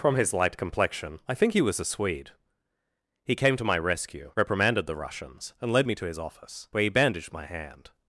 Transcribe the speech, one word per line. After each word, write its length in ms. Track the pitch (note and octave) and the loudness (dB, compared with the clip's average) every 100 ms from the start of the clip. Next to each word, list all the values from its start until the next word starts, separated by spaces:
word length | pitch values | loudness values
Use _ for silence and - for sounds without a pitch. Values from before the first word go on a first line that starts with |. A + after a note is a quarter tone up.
From 140 | D3+ | 4
his 180 | C3 A2 | 2 0
light 240 | F#2 F2+ - | 2 0 0
complexion 600 | F2+ - F#2+ - D#2 D#2 - | -4 0 0 0 -10 -12 -8
I 80 | |
think 180 | B2+ A3+ | 2 2
he 80 | G#3 | 4
was 180 | A#2+ - | 2 0
a 60 | |
Swede. 460 | F2 - G2+ D2 C#2 _ _ _ _ _ _ _ _ _ | -4 -2 -2 -2 -10 _ _ _ _ _ _ _ _ _
He 120 | - | -4
came 200 | B2 C3+ | 2 2
to 80 | C3 | 2
my 140 | A2 F2 | 2 2
rescue, 540 | E2+ E2+ - D2 C#2+ | 2 -2 -4 -10 -6
reprimanded 540 | - G2+ G2 G#2 A2 D#2+ | -2 0 4 4 2 -2
the 80 | |
Russians, 600 | D#2 C#2+ - C2+ - - _ | -6 -8 -10 -14 -14 -18 _
and 140 | A#2+ | 2
led 160 | A#2+ C3+ | 2 2
me 80 | |
to 100 | G#2 | -2
his 140 | F2+ D#2+ | -4 -6
office, 480 | D#2+ - - - - | -8 -10 -18 -18 -6
where 100 | G#2+ | 0
he 60 | G#2+ | 2
bandaged 420 | A2 C#3 F2 - | 4 2 0 -8
my 160 | D#2+ D2 | -12 -10
hand. 440 | E2+ D2 C2+ - _ | -10 -10 -16 -20 _